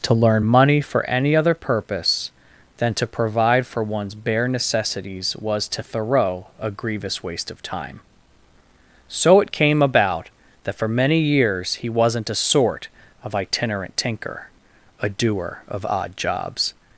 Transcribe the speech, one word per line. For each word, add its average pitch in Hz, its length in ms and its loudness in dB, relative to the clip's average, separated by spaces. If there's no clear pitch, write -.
To - 100 2
learn 113 320 4
money 131 380 6
for - 280 -2
any 135 260 2
other 156 200 4
purpose - 760 -2
than 117 160 0
to 117 120 -2
provide 117 600 2
for 117 160 -4
one's 104 320 -4
bare 110 320 -2
necessities 101 920 -4
was 107 300 -2
to - 140 -6
Thoreau 107 640 -2
a 110 100 -4
grievous 101 520 -6
waste 87 280 -8
of 85 100 -14
time, 69 400 -10
so 185 320 6
it - 100 -4
came 151 320 2
about 101 460 2
that 98 120 -4
for 110 120 -2
many 131 300 2
years 131 600 0
he 120 80 -6
wasn't 117 420 2
a 107 60 -4
sort 113 520 0
of 107 100 -8
itinerant 101 600 -4
tinker, - 480 -6
a 104 80 0
doer 98 480 -2
of - 180 -6
odd 92 300 -2
jobs. 90 580 -4